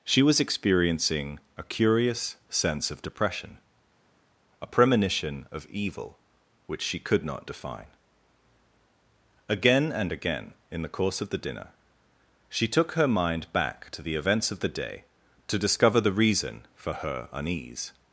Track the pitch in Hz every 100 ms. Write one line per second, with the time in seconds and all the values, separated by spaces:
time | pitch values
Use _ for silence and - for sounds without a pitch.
0 | - - 143 147 139 - 104 92 87 80
1 | - 78 71 73 _ - - - 110 113
2 | 120 117 - - _ - 87 76 - -
3 | 78 - 104 - 82 - _ _ _ _
4 | _ _ _ _ _ _ - - 123 120
5 | 98 - 78 69 65 78 - 101 101 -
6 | 50 - _ _ _ _ - 80 - 90
7 | - 101 76 67 - - 69 55 - _
8 | _ _ _ _ _ _ _ _ _ _
9 | _ _ _ _ - 104 123 131 156 104
10 | 92 76 87 67 52 - _ 85 78 -
11 | 95 - 104 - 73 55 50 _ _ _
12 | _ _ _ _ _ - 220 - 165 165
13 | 143 104 85 82 - 92 69 - - -
14 | 80 78 80 110 - 101 92 78 60 50
15 | _ _ _ _ - 104 101 - 117 113
16 | 104 95 110 98 65 57 - _ - 76
17 | 80 65 60 69 78 85 60 62 - _
18 | _